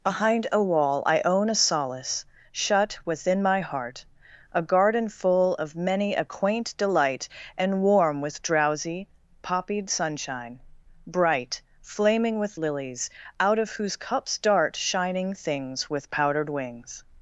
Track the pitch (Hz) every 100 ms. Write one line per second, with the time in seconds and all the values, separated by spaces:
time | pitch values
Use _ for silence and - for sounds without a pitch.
0 | 196 196 214 226 214 208 196 160 143 139
1 | - 160 175 190 214 214 - 156 135 127
2 | - - - - - - - 196 214 -
3 | - 156 190 190 196 190 156 139 120 131
4 | - _ - - - 170 165 185 208 226
5 | 220 - 185 185 185 - 156 165 180 190
6 | 202 - 156 - 196 226 226 - 202 175
7 | 139 131 - - - - 190 190 190 202
8 | 165 143 147 - - 156 151 151 165 175
9 | 196 _ _ - - 185 180 208 190 -
10 | 160 151 - 127 120 123 - - - -
11 | - 180 170 143 123 - _ _ - -
12 | 208 226 226 220 208 165 156 143 135 123
13 | - - - _ 190 220 214 - 202 -
14 | - 262 - - 214 196 156 - - 190
15 | 180 185 185 190 - 143 131 131 - 143
16 | - 151 147 147 151 143 127 120 - -
17 | - -